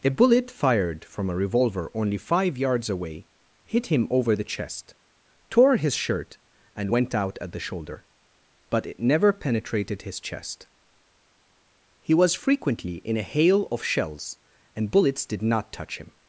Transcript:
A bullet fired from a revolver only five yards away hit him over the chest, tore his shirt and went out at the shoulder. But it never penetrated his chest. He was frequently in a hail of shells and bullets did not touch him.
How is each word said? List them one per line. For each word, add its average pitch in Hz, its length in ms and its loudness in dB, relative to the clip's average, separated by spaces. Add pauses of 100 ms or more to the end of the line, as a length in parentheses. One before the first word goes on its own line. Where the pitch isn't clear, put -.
A 139 60 2
bullet 240 400 4
fired 95 560 0
from 98 240 -4
a 90 60 -2
revolver 95 580 0
only 104 240 -2
five 175 400 -2
yards 127 320 -2
away 87 380 -6 (380)
hit 240 220 -2
him 131 240 2
over 120 240 2
the 101 100 -2
chest, - 500 -10 (560)
tore 262 260 6
his 147 180 0
shirt - 440 -4 (360)
and 101 200 -2
went 120 260 2
out 98 240 -2
at 87 140 -8
the 85 60 -8
shoulder. 82 460 -10 (640)
But 113 160 0
it - 140 -10
never 156 320 4
penetrated 110 680 -2
his - 180 -10
chest. - 480 -12 (1300)
He - 120 0
was 175 220 4
frequently 131 600 -2
in 110 180 -4
a 107 80 -2
hail 180 480 2
of 120 120 -4
shells 78 540 -4 (380)
and 110 160 -4
bullets 160 340 2
did 101 160 -6
not 110 300 0
touch - 260 -12
him. - 140 -16 (180)